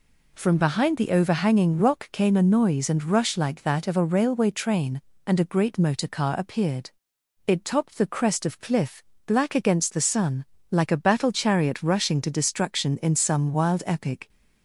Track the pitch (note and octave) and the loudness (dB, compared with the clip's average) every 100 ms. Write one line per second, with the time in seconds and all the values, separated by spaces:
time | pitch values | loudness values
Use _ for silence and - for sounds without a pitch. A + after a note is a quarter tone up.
0 | _ _ _ - F#3 E3+ D#3+ E3+ D4 D4 | _ _ _ -4 0 2 2 2 0 0
1 | A3 F3+ F3 D#3+ G3+ G#3+ F3+ D#3+ A3+ C#4+ | 0 0 2 0 2 4 2 2 2 0
2 | - - G3+ G3 F3+ A3 A3 C#3 C#3 D#3 | -8 -2 2 4 4 4 2 0 0 -2
3 | D3+ G#3+ A#3 - C#3+ D3 D#3 D3 F3 F3+ | 0 0 0 -2 -4 -4 -2 -2 -2 -2
4 | E3 F3+ A#3 A#3+ G#3+ - - G3+ C3+ C3 | 0 0 0 0 -2 -2 -2 -2 -2 -6
5 | - - - F3+ E3+ F#3+ A3 - E3 C#3 | -10 -14 -2 0 2 0 0 0 0 0
6 | D#3 - C#3+ - F#3+ - F#3 C3 - _ | -6 -4 -2 -2 -6 -4 -2 -4 -10 _
7 | _ _ _ _ - F3+ - C#4 - - | _ _ _ _ -2 -2 0 -2 -2 -4
8 | G3 - - - E3 - - A#3+ C#3+ - | -4 0 -2 0 -6 -8 -2 0 0 -6
9 | _ - - A3 C#4+ C4 G3+ E3+ - D#3+ | _ -20 -2 -2 0 0 2 0 0 -2
10 | - A3+ E3+ C3 C#3 - _ E3+ E3 D#3+ | -2 0 -2 -2 -8 -20 _ -2 0 2
11 | F#3+ A3+ C4 - A3 F#3+ D3 - D#3 G3 | 2 2 0 0 0 2 2 0 0 0
12 | - D3+ D3+ D3 D3+ - F#3 - C#3+ C#3+ | 0 -2 0 -2 -2 -2 -4 -2 -2 0
13 | E3 D#3 - D3+ D3 D3 E3+ F3+ - E3+ | 0 0 0 0 0 0 0 0 -2 -4
14 | C#3 B2+ - _ _ _ | -4 -8 -12 _ _ _